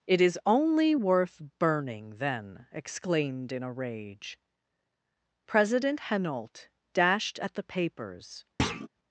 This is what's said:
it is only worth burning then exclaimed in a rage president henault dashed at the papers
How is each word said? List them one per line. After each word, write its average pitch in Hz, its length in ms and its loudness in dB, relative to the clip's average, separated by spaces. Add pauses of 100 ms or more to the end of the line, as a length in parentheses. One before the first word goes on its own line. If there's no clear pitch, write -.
it 185 140 4
is 180 240 4
only 311 500 4
worth 185 480 2 (180)
burning 123 580 0
then 113 540 -6
exclaimed 139 800 -4
in 127 120 -6
a 127 100 -8
rage 110 640 -10 (1080)
president 247 540 2
henault 156 680 -4 (240)
dashed 185 460 2
at - 160 -8
the - 80 -8
papers 117 800 -8 (680)